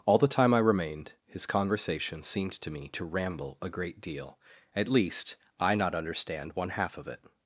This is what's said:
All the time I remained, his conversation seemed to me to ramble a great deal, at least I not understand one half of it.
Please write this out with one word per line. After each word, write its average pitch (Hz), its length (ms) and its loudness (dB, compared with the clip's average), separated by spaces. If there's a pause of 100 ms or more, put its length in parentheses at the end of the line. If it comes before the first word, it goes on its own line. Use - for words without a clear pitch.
All 104 120 8
the 139 100 6
time 127 260 6
I 117 60 6
remained, 85 540 2 (140)
his - 180 -4
conversation 95 760 -2
seemed 95 300 -2
to - 180 -8
me 71 180 -10
to - 160 -8
ramble 80 560 -4
a 92 80 -6
great 87 320 -8
deal, 71 360 -10 (380)
at 101 120 0
least 117 480 2 (240)
I 95 160 4
not 92 180 2
understand 80 600 -4
one 90 160 -2
half - 280 -4
of 71 100 -10
it. 60 120 -10 (260)